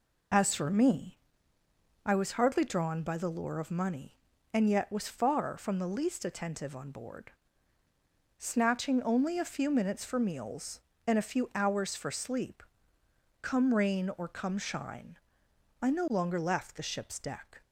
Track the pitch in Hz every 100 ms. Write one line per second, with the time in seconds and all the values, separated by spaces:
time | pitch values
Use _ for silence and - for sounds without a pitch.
0 | _ _ _ 202 196 - 156 196 262 190
1 | - - _ _ _ _ _ _ _ _
2 | - 196 190 - 247 302 294 185 165 160
3 | 160 165 175 165 156 156 156 170 190 147
4 | 147 _ _ _ _ 220 214 202 - 208
5 | - - 247 294 143 170 - 190 180 208
6 | 330 - 180 - 170 151 143 135 127 135
7 | 117 - - _ _ _ _ _ _ _
8 | _ _ _ _ - 240 233 240 - 254
9 | 233 240 302 349 339 - 277 277 190 -
10 | - 254 220 143 110 - - - _ _
11 | - 220 208 254 247 208 202 202 190 -
12 | 143 - - 254 180 - - _ _ _
13 | _ _ _ _ - 262 254 220 202 190
14 | 185 - 170 - 190 196 - 147 131 -
15 | - 170 _ _ _ _ _ _ 247 311
16 | 349 208 175 180 165 180 - - - -
17 | - - 147 120 - - _